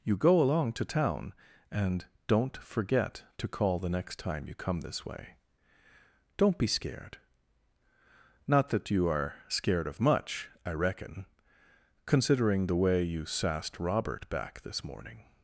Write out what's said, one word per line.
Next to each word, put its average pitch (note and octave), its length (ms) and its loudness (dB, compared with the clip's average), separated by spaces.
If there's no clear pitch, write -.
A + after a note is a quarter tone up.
You G#2 140 2
go E3+ 240 6
along C#3 320 2
to - 120 -4
town A2 480 -2
and F#2 360 0
don't A#2+ 300 2
forget - 680 -2
to - 100 -4
call F#2 320 0
the F2+ 100 -2
next F2+ 280 -4
time D2+ 300 -6
you - 80 -12
come F2 260 -4
this - 240 -10
way. - 320 -12
Don't G3 200 4
be A2+ 100 2
scared. - 500 -6
Not C#3 220 4
that - 200 0
you F#2 180 4
are D2+ 280 -2
scared E2+ 400 0
of D2 120 -10
much, - 500 0
I F2 60 -6
reckon, F#2 540 -4
considering A#2 600 4
the F2+ 100 0
way F#2 280 4
you E2 220 -4
sassed - 540 -4
Robert F2 500 -4
back - 320 -8
this - 220 -10
morning. - 460 -14